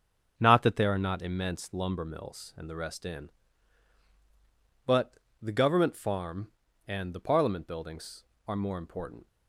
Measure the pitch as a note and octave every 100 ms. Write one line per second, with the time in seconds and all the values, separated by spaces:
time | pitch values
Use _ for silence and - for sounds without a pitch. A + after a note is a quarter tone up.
0 | _ _ _ _ A#2 A#2+ A#2+ - G#2 G2
1 | F#2+ F#2 F2+ F2+ F#2 F2 - F#2 F#2 F2+
2 | D#2+ D#2 - - - - D#2+ D#2+ D#2+ -
3 | F2+ D2+ D2 _ _ _ _ _ _ _
4 | _ _ _ _ _ _ _ _ - B2+
5 | - _ _ _ A2 G#2+ C#3 F3 E3 -
6 | G#2+ F#2+ F2 F2+ G#2 _ _ _ - G2
7 | F2+ F#2+ - D3+ C#3 F#2 - E2 D#2 D#2+
8 | - - _ _ - G2+ G2 F#2 E2+ F2+
9 | E2 A#1 - _